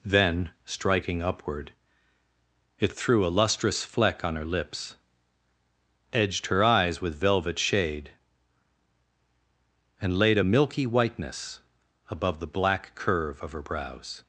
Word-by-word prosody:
Then, 90 -4 +3 0.2
striking 90 -2 -1
upward, 75 -5 -5 1.1
it - - +1
threw 115 -6 +2
a 85 0 -2
lustrous 110 +1 +2
fleck - - 0
on 85 -2 -2
her 75 0 -6
lips, 85 +3 -5 1.2
edged 100 -3 +1
her 95 +2 +3
eyes 95 -8 +4
with 90 -3 -3
velvet 90 0 +1
shade, 75 -8 0 1.9
and 90 -2 -1
laid 110 +1 +5
a - - +4
milky 135 +7 +3
whiteness 115 - -2 0.5
above 90 -4 -3
the 85 - -8
black 95 +4 -1
curve 80 -8 -2
of - - -10
her - - -9
brows. - - -9
95 Hz, 120 wpm, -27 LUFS, 85-105 Hz, 1.9 s, laid